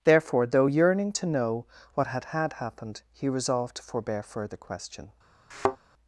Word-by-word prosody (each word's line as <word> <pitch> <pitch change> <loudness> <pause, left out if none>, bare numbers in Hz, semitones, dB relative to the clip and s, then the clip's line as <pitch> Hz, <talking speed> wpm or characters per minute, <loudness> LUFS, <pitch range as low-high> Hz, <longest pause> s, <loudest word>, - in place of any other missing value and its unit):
Therefore, 155 -6 +6
though 135 +2 +6
yearning 180 +8 +5
to 200 -3 -2
know 120 -6 0 0.3
what 140 -2 +1
had 130 -1 -5
had 160 -2 -2
happened, 110 -2 -9
he 140 - -3
resolved 125 -1 -1
to - - -8
forbear 110 -3 -4
further 105 -1 -8
question. - - -11
130 Hz, 150 wpm, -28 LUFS, 120-160 Hz, 0.3 s, Therefore